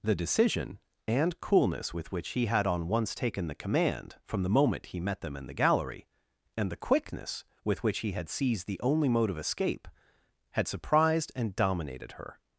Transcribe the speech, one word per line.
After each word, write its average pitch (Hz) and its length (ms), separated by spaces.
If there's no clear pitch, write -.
The 107 120
decision 85 640
and 147 340
coolness 117 520
with 82 200
which 87 180
he 123 160
had 107 200
on 87 220
once 110 280
taken 101 340
the 71 80
command 98 680
from 95 200
the 92 60
moment 131 380
he 87 120
met 95 240
them 71 160
in 67 100
the 69 60
gallery, 80 520
and 98 140
the 85 60
quickness - 680
with 104 200
which 107 160
he 107 120
had 87 180
seized 123 380
the 101 140
only 147 260
mode 117 220
of 85 80
escape, - 500
had 104 160
surprised 160 680
and 113 200
dominated 73 580
her. - 260